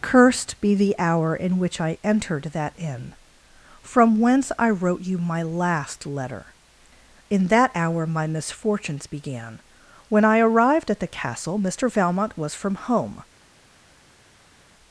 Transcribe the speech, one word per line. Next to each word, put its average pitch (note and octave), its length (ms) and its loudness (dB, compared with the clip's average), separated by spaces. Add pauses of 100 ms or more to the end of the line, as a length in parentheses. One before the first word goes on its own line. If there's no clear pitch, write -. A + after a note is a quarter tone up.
Cursed - 600 4
be G#3 120 2
the G3+ 240 2
hour E3 380 0
in F#3 220 -2
which F3+ 240 -2
I D#3+ 220 -4
entered G3+ 500 -2
that G3+ 240 -6
inn, C3+ 380 -10 (680)
from A3+ 360 4
whence B3 400 2
I A#3 120 2
wrote F3+ 320 0
you F#3 160 -4
my E3+ 240 -4
last E3 640 -4
letter! B2+ 480 -10 (760)
in F#3+ 200 2
that A3+ 260 4
hour E3 320 -2
my D#3+ 200 -2
misfortunes D#3+ 800 -6
began. A#2+ 540 -12 (480)
When G#3+ 160 4
I A3 140 6
arrived A3+ 520 4
at G#3 100 -2
the F3+ 60 -4
castle, D#3 520 -8
Mister F#3+ 280 -2
Valmont G3 540 0
was D3+ 160 -6
from G3 220 -4
home. F3+ 480 -4 (1700)